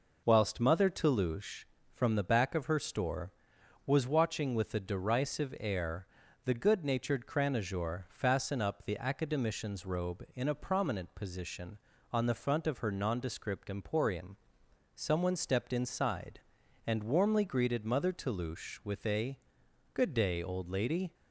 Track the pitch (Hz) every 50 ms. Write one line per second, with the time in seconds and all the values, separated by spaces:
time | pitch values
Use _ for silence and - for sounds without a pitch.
0 | _ _ _ _ _ 117 113 110 104 - - - 117 127 156 170 196 190 - -
1 | - 151 135 107 92 82 80 98 - - - - - _ - _ _ - - -
2 | 127 117 107 104 92 - 113 117 127 - - 160 135 - 160 147 - - - 113
3 | 92 82 80 82 85 92 _ _ _ _ _ _ - - - _ _ - 143 143
4 | 120 127 143 160 165 165 - - 147 135 120 113 107 - - 107 98 - 104 95
5 | 92 104 113 127 139 - - - 151 131 - - - 107 98 90 85 80 82 90
6 | 92 _ _ - - - - _ _ 127 123 117 - 202 220 190 160 143 135 127
7 | - - 143 123 - - - 147 139 143 135 113 98 87 95 90 85 82 85 90
8 | 92 - - - - 127 131 135 - - 147 123 107 101 - _ - - 104 -
9 | - 131 143 - 160 147 156 139 123 110 104 - - 104 101 98 - 95 92 90
10 | 87 90 87 92 - - - 123 127 147 143 - - - 185 190 196 151 113 95
11 | 87 - _ - 104 95 87 90 87 - - - 90 92 101 101 _ _ _ _
12 | _ _ - 117 117 120 113 - - 143 143 160 156 160 131 - - 107 98 98
13 | 101 107 117 123 117 127 - - - 107 98 - - - 98 101 - - - 160
14 | 143 113 92 82 90 92 98 _ _ _ _ _ - _ _ _ _ _ _ -
15 | - - 151 170 180 180 185 170 - - 135 120 - - 123 120 127 - - -
16 | 143 120 95 87 - - - - _ _ _ _ _ _ _ _ _ - 113 110
17 | 104 110 131 175 196 214 214 214 208 180 - 127 123 123 120 117 104 110 120 139
18 | 156 185 175 - - 139 107 87 85 80 80 - - - - - _ 104 104 -
19 | - 110 104 95 90 127 135 - _ _ _ _ _ _ _ _ _ _ _ -
20 | 254 196 135 117 104 92 87 85 85 90 92 92 90 85 92 98 107 127 156 180
21 | 190 170 _ _ _ _